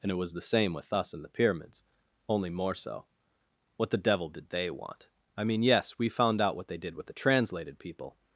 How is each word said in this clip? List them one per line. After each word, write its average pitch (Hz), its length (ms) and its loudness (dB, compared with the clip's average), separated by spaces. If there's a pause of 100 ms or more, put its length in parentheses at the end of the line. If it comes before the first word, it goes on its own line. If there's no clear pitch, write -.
"And 101 100 0
it 92 40 0
was 90 180 -2
the 85 80 -8
same 107 320 2
with 76 180 -8
us 98 220 -2
and 78 100 -10
the - 60 -16
Pyramids, 92 540 0 (440)
only 101 220 0
more 92 260 -2
so. - 300 -10 (720)
What 113 140 2
the 117 60 2
devil 90 320 2
did 78 200 -16
they 90 200 -2
want? - 380 -12 (300)
I 107 60 -2
mean, 110 200 2
yes, 120 340 4
we 117 120 2
found 113 320 2
out 98 140 2
what 90 120 -10
they 87 100 -8
did 85 180 -8
with 76 120 -10
the - 60 -16
Translated 90 680 0
people. 67 360 -12 (200)